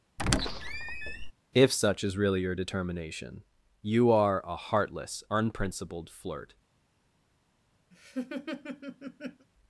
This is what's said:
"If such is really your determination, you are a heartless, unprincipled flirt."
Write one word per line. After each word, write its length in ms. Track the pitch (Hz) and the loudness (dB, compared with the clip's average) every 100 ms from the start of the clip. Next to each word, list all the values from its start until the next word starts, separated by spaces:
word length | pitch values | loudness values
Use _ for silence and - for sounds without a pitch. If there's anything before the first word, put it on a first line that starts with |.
| _ - - - - - - 1077 - - - - - - _ | _ -2 4 4 4 -6 -6 -6 -6 -6 -6 -6 -8 -8 _
"If 180 | 123 131 | 6 6
such 300 | - 107 92 | 6 0 0
is 160 | 104 95 | -2 0
really 220 | 101 95 | 2 2
your 160 | 92 | 0
determination, 880 | 92 90 98 90 87 80 - 62 - - _ _ _ | -2 -4 -4 -4 -6 -8 -10 -12 -14 -20 _ _ _
you 280 | 104 113 120 | 0 4 6
are 300 | 110 101 95 85 | 6 6 2 -2
a 80 | 85 | -10
heartless, 680 | - 107 95 82 - - - | 0 2 2 -4 -10 -12 -2
unprincipled 800 | 104 110 - 98 - 90 85 85 | 0 0 0 -4 -4 -8 -10 -10
flirt." 440 | - 95 73 - _ _ _ _ _ _ _ _ _ _ _ _ _ _ 180 - 262 247 285 - 294 302 - 277 - 269 - 294 - _ _ | -12 -10 -10 -12 _ _ _ _ _ _ _ _ _ _ _ _ _ _ -20 -10 -10 -6 -8 -8 -10 -10 -12 -14 -14 -16 -12 -14 -14 _ _